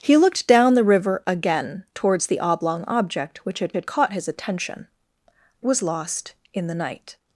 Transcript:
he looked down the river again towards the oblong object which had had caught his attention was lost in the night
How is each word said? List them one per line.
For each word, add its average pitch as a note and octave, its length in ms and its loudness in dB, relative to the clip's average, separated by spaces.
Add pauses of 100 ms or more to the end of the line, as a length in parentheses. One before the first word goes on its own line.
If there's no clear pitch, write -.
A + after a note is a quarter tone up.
he C#4+ 140 6
looked F4+ 300 4
down B3 260 6
the B3 100 4
river G3 440 2
again E3+ 560 -2 (100)
towards F#3+ 320 0
the - 140 -2
oblong E3 480 -2
object E3+ 580 -4
which F#3 140 -8
had F3+ 160 -6
had - 160 -6
caught C#4+ 260 0
his F3+ 140 -6
attention - 600 -8 (760)
was B3+ 200 0
lost D#3+ 500 -6 (200)
in F3+ 120 -6
the E3 100 -6
night - 420 -8 (180)